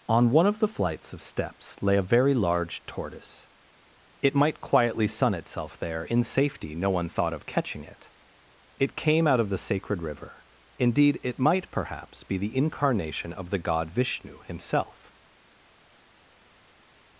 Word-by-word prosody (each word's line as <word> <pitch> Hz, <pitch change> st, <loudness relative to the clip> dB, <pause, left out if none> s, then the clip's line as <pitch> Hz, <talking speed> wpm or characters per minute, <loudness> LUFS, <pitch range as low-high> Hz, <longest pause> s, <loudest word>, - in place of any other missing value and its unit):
On 115 Hz, +1 st, +5 dB
one 165 Hz, +8 st, +6 dB
of 210 Hz, +1 st, +1 dB
the 215 Hz, -, +3 dB
flights 90 Hz, -, -3 dB
of -, -, -11 dB
steps -, -, -5 dB
lay 100 Hz, 0 st, +3 dB
a 100 Hz, -, +3 dB
very 125 Hz, +8 st, +4 dB
large 85 Hz, -8 st, 0 dB
tortoise. -, -, -9 dB, 0.7 s
It 140 Hz, +1 st, +3 dB
might 145 Hz, +2 st, +3 dB
quietly 115 Hz, -2 st, +3 dB
sun -, -, +2 dB
itself -, -, -7 dB
there 80 Hz, -1 st, -4 dB
in 120 Hz, +5 st, +2 dB
safety 135 Hz, -, 0 dB
no 95 Hz, +4 st, 0 dB
one 90 Hz, -3 st, 0 dB
thought -, -, -1 dB
of -, -, -9 dB
catching -, -, -3 dB
it. -, -, -19 dB, 0.7 s
It 135 Hz, -, -1 dB
came 160 Hz, +1 st, +3 dB
out 130 Hz, -4 st, +5 dB
of 110 Hz, -3 st, +1 dB
the 95 Hz, -2 st, -1 dB
sacred 100 Hz, -1 st, -1 dB
river; 75 Hz, -3 st, -10 dB, 0.3 s
indeed, 145 Hz, +4 st, +4 dB
it 125 Hz, -1 st, -4 dB
might, 160 Hz, +8 st, +2 dB
perhaps, -, -, -7 dB
be 95 Hz, -, -3 dB
the 105 Hz, +7 st, -4 dB
incarnation 125 Hz, -, 0 dB
of 90 Hz, 0 st, -10 dB
the 100 Hz, -, 0 dB
god 80 Hz, -1 st, -1 dB
Vishnu 125 Hz, +7 st, -3 dB
himself. -, -, -4 dB
115 Hz, 155 wpm, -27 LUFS, 90-140 Hz, 0.7 s, one